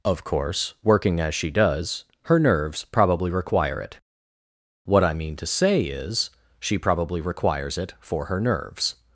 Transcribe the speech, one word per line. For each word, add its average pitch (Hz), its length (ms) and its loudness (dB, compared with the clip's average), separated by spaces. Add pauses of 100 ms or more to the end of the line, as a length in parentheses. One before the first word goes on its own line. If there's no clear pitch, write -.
Of 92 200 0
course, 73 500 -4 (100)
working 101 360 4
as 78 160 -2
she 82 160 -4
does, 92 540 0 (180)
her 165 160 4
nerves 80 520 2
probably 92 380 2
require 85 500 0
it. - 200 -12 (840)
What 98 180 6
I 82 100 2
mean 80 240 -6
to - 80 -10
say 185 360 2
is, 71 500 -4 (280)
she - 180 -2
probably 87 440 0
requires 78 560 -2
it 90 220 -6
for 76 260 -6
her 92 140 -4
nerves." - 560 -2 (200)